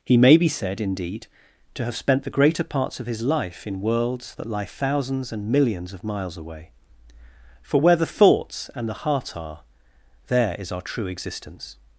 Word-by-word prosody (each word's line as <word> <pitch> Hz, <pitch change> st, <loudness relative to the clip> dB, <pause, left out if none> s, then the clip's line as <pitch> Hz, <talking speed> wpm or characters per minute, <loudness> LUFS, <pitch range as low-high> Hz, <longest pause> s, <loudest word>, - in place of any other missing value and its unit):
He 125 Hz, -, +5 dB
may 130 Hz, +6 st, +10 dB
be 170 Hz, 0 st, +3 dB
said, 115 Hz, -9 st, -3 dB
indeed, 95 Hz, +2 st, -5 dB, 0.5 s
to 120 Hz, -, -4 dB
have 120 Hz, -1 st, -5 dB
spent 135 Hz, +3 st, +1 dB
the 135 Hz, -, -6 dB
greater 150 Hz, +5 st, +3 dB
parts 135 Hz, -4 st, -3 dB
of 125 Hz, -, -8 dB
his 115 Hz, -2 st, -4 dB
life 130 Hz, -, -2 dB
in 95 Hz, -2 st, -6 dB
worlds 120 Hz, +3 st, -2 dB
that -, -, -8 dB
lie 105 Hz, -2 st, -4 dB
thousands 135 Hz, 0 st, -3 dB
and 105 Hz, +1 st, -5 dB
millions 105 Hz, -10 st, +1 dB
of 95 Hz, -, -13 dB
miles 95 Hz, -5 st, -5 dB
away; 80 Hz, 0 st, -12 dB, 0.9 s
for 65 Hz, -, +1 dB
where 175 Hz, +3 st, +7 dB
the 165 Hz, 0 st, 0 dB
thoughts 205 Hz, +3 st, +4 dB
and 120 Hz, -4 st, -5 dB
the 110 Hz, -, -4 dB
heart 140 Hz, -9 st, -1 dB
are, 80 Hz, -2 st, -10 dB, 0.7 s
there 120 Hz, -8 st, +2 dB
is 95 Hz, -3 st, -9 dB
our 90 Hz, 0 st, -5 dB
true 105 Hz, +1 st, -5 dB
existence. 90 Hz, -, -9 dB
115 Hz, 185 wpm, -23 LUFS, 95-135 Hz, 0.9 s, may